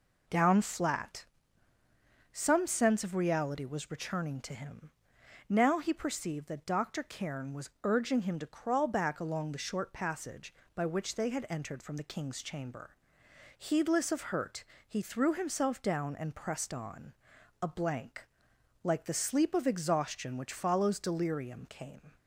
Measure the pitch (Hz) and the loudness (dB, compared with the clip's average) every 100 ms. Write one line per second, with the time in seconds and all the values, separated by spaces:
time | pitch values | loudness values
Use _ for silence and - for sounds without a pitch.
0 | _ _ _ 170 170 190 - - 170 139 | _ _ _ 4 8 6 4 0 0 0
1 | - - - _ _ _ _ _ _ _ | -4 -12 -18 _ _ _ _ _ _ _
2 | _ _ _ - - 320 359 - 226 214 | _ _ _ -2 4 6 4 4 6 4
3 | 190 185 175 160 143 143 131 147 - 151 | 0 2 4 4 0 -4 -6 -6 -6 -8
4 | - 185 156 135 - 127 143 - 156 _ | -4 -2 -2 -6 -8 -10 -10 -12 -18 _
5 | _ _ - - - 208 247 330 311 320 | _ _ -20 -20 0 6 6 4 0 -2
6 | 302 - 180 151 151 151 - 185 233 - | -2 -4 -4 -6 -6 -10 0 0 0 -4
7 | - - 175 135 135 143 143 _ 202 226 | -8 -6 -4 -4 -6 -8 -10 _ 0 0
8 | 233 262 185 165 147 - - 262 294 214 | 2 0 0 -4 -6 -8 0 2 2 2
9 | 160 - 160 160 156 143 - 180 - - | 0 -2 -4 -2 -2 -4 -4 -4 -4 -4
10 | 175 156 123 123 - _ _ - 170 180 | -4 -4 -10 -12 -16 _ _ -4 0 0
11 | 196 - 226 262 - 160 147 135 - 151 | -2 -2 -2 -2 -4 -6 -4 -8 -6 -8
12 | 151 - 143 - - 151 127 123 - _ | -6 -6 -6 -6 -8 -8 -8 -10 -16 _
13 | _ _ _ - - _ - 302 320 330 | _ _ _ -20 -20 _ 0 2 4 2
14 | - 311 - 165 - - - - _ 214 | 2 -4 -2 -4 -4 -10 -16 -20 _ -4
15 | - 226 285 320 359 - 269 254 202 156 | -4 2 2 2 -2 0 0 0 0 0
16 | 143 - 156 - - 156 - 135 110 - | -2 -4 -6 -6 -6 -4 -4 -6 -8 -12
17 | 151 - _ - - _ 175 - 170 139 | -16 -20 _ -20 -20 _ -6 0 -2 -2
18 | - - - _ _ _ _ _ 180 160 | -8 -18 -20 _ _ _ _ _ 0 0
19 | - 160 - 277 320 359 262 185 156 160 | 0 -2 2 4 4 4 2 2 4 4
20 | 143 - 127 127 131 - 180 185 202 196 | 2 -6 -6 -4 -6 -2 2 4 4 2
21 | - 170 170 151 123 123 127 - 127 135 | 0 0 0 0 -4 -10 -14 -12 -12 -12
22 | 151 _ | -20 _